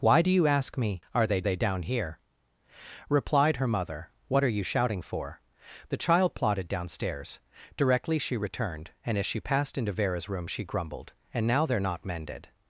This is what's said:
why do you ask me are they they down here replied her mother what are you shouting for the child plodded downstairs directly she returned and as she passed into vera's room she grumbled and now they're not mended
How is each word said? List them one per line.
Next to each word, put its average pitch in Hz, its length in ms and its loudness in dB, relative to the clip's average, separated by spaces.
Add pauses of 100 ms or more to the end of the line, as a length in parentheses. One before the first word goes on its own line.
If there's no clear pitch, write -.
why 131 220 6
do 180 80 4
you 180 160 4
ask 139 320 2
me 104 200 0 (140)
are 117 140 4
they 98 160 2
they 95 140 2
down 95 260 0
here 87 380 -4 (880)
replied 143 480 2
her 127 100 0
mother 85 440 -2 (180)
what 135 160 4
are - 20 2
you 104 160 0
shouting 113 380 0
for 73 400 -6 (480)
the 131 80 -2
child 175 360 2
plodded 98 360 0
downstairs 87 720 -4 (360)
directly 131 420 2
she - 200 -2
returned 92 540 -4 (140)
and 110 120 0
as 98 80 0
she - 160 -2
passed 143 360 -2
into 107 140 -2
vera's 92 380 -2
room 90 180 -4
she - 160 -6
grumbled 82 480 -6 (220)
and 113 120 0
now 131 200 2
they're 120 160 0
not 95 240 -2
mended 80 420 -8 (220)